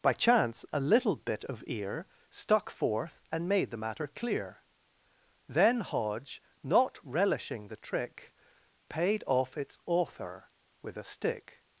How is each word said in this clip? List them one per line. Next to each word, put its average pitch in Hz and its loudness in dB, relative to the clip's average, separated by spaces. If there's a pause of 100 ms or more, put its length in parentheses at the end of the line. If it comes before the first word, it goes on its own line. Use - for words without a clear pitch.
By 135 4
chance, 170 4
a 147 0
little 165 4
bit 110 -4
of 113 -8
ear 110 -4 (260)
Stuck - 0
forth, 123 -2 (100)
and 170 -4
made 175 2
the 117 -6
matter 110 -4
clear. 135 -4 (880)
Then 208 4
Hodge, 120 -2 (220)
not 196 4
relishing 135 -2
the 107 -10
trick, - -6 (540)
Paid 190 -2
off 131 2
its 139 -6
author 131 -2 (360)
with 104 -8
a 104 -8
stick. - -4 (200)